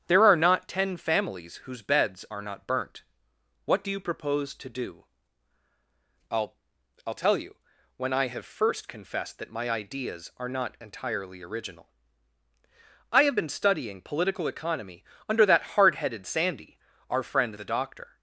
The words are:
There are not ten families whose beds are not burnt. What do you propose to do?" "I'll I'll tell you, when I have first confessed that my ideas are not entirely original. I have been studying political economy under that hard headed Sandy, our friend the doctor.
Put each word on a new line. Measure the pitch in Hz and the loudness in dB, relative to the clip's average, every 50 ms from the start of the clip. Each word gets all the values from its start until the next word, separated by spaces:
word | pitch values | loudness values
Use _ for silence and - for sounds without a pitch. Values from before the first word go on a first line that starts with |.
| _ | _
There | - 170 190 220 | 4 6 8 8
are | 214 180 | 8 8
not | 156 160 175 185 185 - | 8 6 4 4 4 0
ten | - - 185 196 196 185 | -6 -2 -2 -2 -2 -2
families | 160 - - 160 185 208 143 95 90 85 85 - | -4 -2 0 0 0 0 -2 -6 -8 -10 -12 -16
whose | - - - 127 117 | -14 -10 -10 -10 -10
beds | 107 - 143 147 127 101 95 - - - | -2 0 2 2 2 0 -2 -12 -12 -10
are | 107 101 | -8 -8
not | 104 104 101 - _ | -6 -8 -10 -10 _
burnt. | - 127 127 92 - _ - _ _ _ _ _ _ _ _ _ _ _ _ _ | -2 -2 -2 -2 -6 _ -20 _ _ _ _ _ _ _ _ _ _ _ _ _
What | - 170 202 - | 0 0 0 2
do | 196 | -4
you | 196 196 | -6 -4
propose | 190 185 165 - - 147 143 147 139 135 - | -4 -4 -6 -4 -2 -2 0 0 -2 -4 -8
to | - - 127 | -14 -14 -10
do?" | 113 127 120 101 85 87 - _ _ _ _ _ _ _ _ _ _ _ _ _ _ _ _ _ _ _ _ _ _ _ _ _ | -6 -6 -6 -6 -8 -14 -20 _ _ _ _ _ _ _ _ _ _ _ _ _ _ _ _ _ _ _ _ _ _ _ _ _
"I'll | 113 113 107 101 _ _ _ _ _ _ _ _ _ _ _ | -2 -2 -2 -2 _ _ _ _ _ _ _ _ _ _ _
I'll | 113 113 - | -10 -8 0
tell | - 196 208 | 2 2 2
you, | 143 92 82 - _ _ _ _ _ _ _ _ | 2 -2 -8 -14 _ _ _ _ _ _ _ _
when | _ 127 131 | _ -4 0
I | 131 135 135 123 | 0 0 0 0
have | 120 120 101 | -2 -8 -10
first | - - - 214 220 151 - - | -12 -2 0 0 0 0 -2 -10
confessed | - - 110 95 - - 101 95 - - - | -12 -14 -14 -12 -6 -6 -6 -6 -6 -10 -12
that | 117 - | -12 -8
my | 110 113 120 120 | -6 -4 -2 -2
ideas | 117 113 104 95 135 139 131 107 90 85 85 - _ | -2 -2 -4 -8 -8 -6 -6 -6 -8 -8 -12 -16 _
are | - 123 123 | -8 -8 -6
not | 127 131 123 107 - _ | -4 -4 -4 -4 -6 _
entirely | 110 104 - - - 123 113 101 98 92 92 92 | -18 -16 -12 -8 -6 -4 -4 -4 -6 -8 -12 -12
original. | 90 87 107 117 - - 85 82 - _ _ _ _ _ _ _ _ _ _ _ _ _ _ _ _ _ _ _ - - - _ _ _ | -10 -8 -8 -6 -8 -8 -14 -14 -20 _ _ _ _ _ _ _ _ _ _ _ _ _ _ _ _ _ _ _ -20 -20 -20 _ _ _
I | - 254 294 | 4 4 4
have | 294 254 | 4 2
been | 208 175 151 | 0 -2 -2
studying | - - - 202 190 165 127 107 95 95 | -6 0 2 2 2 2 -2 -6 -8 -10
political | _ - 147 151 180 190 185 - 165 | _ -4 -2 0 0 0 0 -2 -4
economy | 139 123 - - 170 165 135 104 95 87 82 _ - - - - - | -4 -4 -4 -4 -4 -4 -4 -6 -10 -14 -18 _ -20 -20 -18 -4 -2
under | 214 220 214 | 4 4 6
that | 185 175 160 - - - 208 | 6 6 4 4 0 6 6
hard | 196 185 143 | 6 6 6
headed | - 151 135 117 104 95 | 4 -4 -4 -4 -4 -8
Sandy, | - - 160 165 185 156 98 - - _ _ _ _ _ _ _ _ | -4 -2 0 0 0 -2 -6 -12 -18 _ _ _ _ _ _ _ _
our | 120 131 | -2 -2
friend | 123 - - 143 123 113 | -2 0 0 0 0 0
the | 107 101 104 | -4 -10 -4
doctor. | 98 113 123 135 - - - - - _ _ | -2 -2 -2 -2 -4 -8 -18 -18 -18 _ _